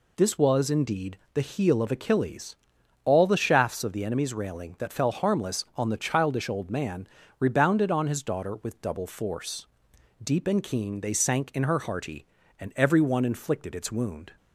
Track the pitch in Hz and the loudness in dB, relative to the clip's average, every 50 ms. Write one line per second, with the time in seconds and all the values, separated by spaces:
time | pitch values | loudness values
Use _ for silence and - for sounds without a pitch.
0 | _ _ _ - 180 214 - - 151 135 131 135 139 143 151 151 143 117 104 92 | _ _ _ 2 2 2 4 2 4 4 4 4 2 2 2 0 2 0 -2 -4
1 | 92 95 - _ _ _ _ 147 135 - - - 196 180 139 113 113 113 131 - | -4 -8 -10 _ _ _ _ -4 -4 -2 -2 2 4 4 4 4 2 0 -2 -6
2 | - - 220 202 113 80 71 - - - - _ _ _ _ _ _ _ _ _ | 0 0 2 2 2 -4 -6 -14 -16 -18 -20 _ _ _ _ _ _ _ _ _
3 | _ 135 139 160 180 185 202 - - - 160 135 123 117 - - - 107 92 104 | _ 4 6 6 6 6 4 0 4 6 6 6 6 4 -2 -6 -6 -6 -4 -4
4 | 101 107 120 131 147 131 120 107 101 95 87 85 87 85 90 _ 120 113 - - | -4 -2 -2 -2 -2 -2 -4 -6 -6 -6 -6 -10 -12 -12 -8 _ -8 -8 -2 0
5 | 131 120 - - - 202 214 131 98 92 95 - - _ _ - 120 110 110 - | 0 0 0 0 0 0 0 0 -2 -4 -6 -6 -8 _ _ -2 -2 -2 -2 -2
6 | - - - 160 160 151 131 120 - - 104 98 95 87 107 143 147 107 90 90 | -2 0 2 2 2 2 0 -2 -4 -4 -4 -6 -4 -4 -4 -4 -2 -4 -4 -8
7 | 95 _ _ - - _ _ _ 135 131 117 139 143 170 202 214 208 185 175 156 | -10 _ _ -20 -20 _ _ _ 0 2 4 4 4 4 4 0 0 0 0 0
8 | 156 147 147 139 - - 95 92 95 98 107 113 - 113 - _ - 101 80 95 | 0 -2 -4 -4 -4 -4 -4 -4 -4 -6 -8 -8 -8 -10 -10 _ -6 -6 -4 -4
9 | 92 - - - 113 101 85 - - - - - - _ _ _ _ _ _ - | -6 -8 -6 -6 -6 -4 -4 -6 -8 -10 -12 -12 -14 _ _ _ _ _ _ -20
10 | _ _ _ _ 110 139 139 180 - - 196 202 - - - 117 104 101 101 101 | _ _ _ _ -4 -2 -2 0 0 0 0 0 0 -2 -4 -2 -2 -2 -6 -6
11 | 98 107 104 - - - 127 131 139 - - 135 135 143 165 156 - - 98 87 | -4 -2 0 0 2 2 2 0 -2 -4 -2 -2 0 0 0 -2 -2 -4 -6 -6
12 | - - 78 71 - _ _ _ _ _ _ _ 98 101 - - 131 139 165 160 | -6 -8 -12 -14 -16 _ _ _ _ _ _ _ -14 -10 0 2 4 6 6 4
13 | 156 131 127 123 123 123 117 - - - 151 - - 87 - 87 - - 110 113 | 4 4 2 2 2 0 -2 -4 -2 -4 -4 -4 -4 -10 -10 -8 -8 -6 -4 -4
14 | 123 104 80 76 82 - - _ _ _ | -4 -4 -6 -10 -14 -18 -20 _ _ _